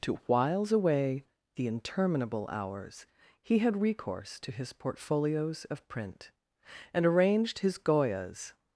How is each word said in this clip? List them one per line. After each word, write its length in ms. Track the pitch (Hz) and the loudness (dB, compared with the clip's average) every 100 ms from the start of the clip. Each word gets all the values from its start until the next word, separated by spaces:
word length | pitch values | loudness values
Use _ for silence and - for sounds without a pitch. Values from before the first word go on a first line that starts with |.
To 140 | - 95 - | -4 -4 2
whiles 440 | 123 135 185 208 | 2 4 0 2
away 520 | 220 185 143 135 135 _ _ _ | 4 4 2 2 -2 _ _ _
the 120 | - 123 | -4 -2
interminable 800 | 113 - - 190 151 117 110 104 | -2 -4 0 2 2 0 -4 -4
hours, 560 | 107 98 98 90 - - _ - _ | -6 -6 -8 -12 -16 -20 _ -20 _
he 180 | - 226 | 0 2
had 220 | 233 202 | 4 2
recourse 580 | 214 220 - 92 98 - | 0 0 -6 -8 -10 -12
to 120 | - | -10
his 220 | 101 123 | -8 -10
portfolios 920 | - 135 - - 151 151 151 156 160 | -6 -6 -6 -2 0 0 0 -4 -6
of 220 | - 147 _ | -10 -12 _
print, 440 | 123 101 - - _ _ _ - - - | -8 -8 -12 -20 _ _ _ -20 -20 -6
and 120 | 175 | 2
arranged 540 | 170 170 190 214 226 - | 4 6 6 4 0 0
his 180 | 190 - | -2 0
Goyas. 760 | - 151 131 95 92 - - _ _ | 2 4 4 0 -6 -12 -16 _ _